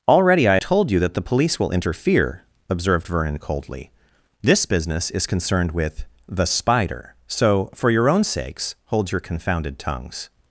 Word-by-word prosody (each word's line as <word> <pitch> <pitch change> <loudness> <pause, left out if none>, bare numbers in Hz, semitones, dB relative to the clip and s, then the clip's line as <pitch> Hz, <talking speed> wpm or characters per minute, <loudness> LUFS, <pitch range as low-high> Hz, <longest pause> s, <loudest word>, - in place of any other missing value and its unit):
"Already 180 - +6
I 95 - +6
told 190 - +1
you 90 - +3
that 90 0 0
the - - -3
police 145 +7 +1
will 100 - -1
interfere," 90 -1 0 0.2
observed 90 -1 0
Vernon 80 -5 -3
coldly. 70 -3 -8 0.5
"This - - +5
business 85 0 -2
is 95 -4 -1
concerned 90 -2 -1
with 75 -4 -5 0.2
The - - -1
Spider, - - 0
so, 100 -3 +1
for 125 - +1
your 115 +3 +4
own 200 +8 +4
sakes, 70 - -4
hold 105 -5 -1
your 95 - -2
confounded 80 -5 -5
tongues." 65 -5 -8
90 Hz, 160 wpm, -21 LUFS, 80-110 Hz, 0.5 s, Already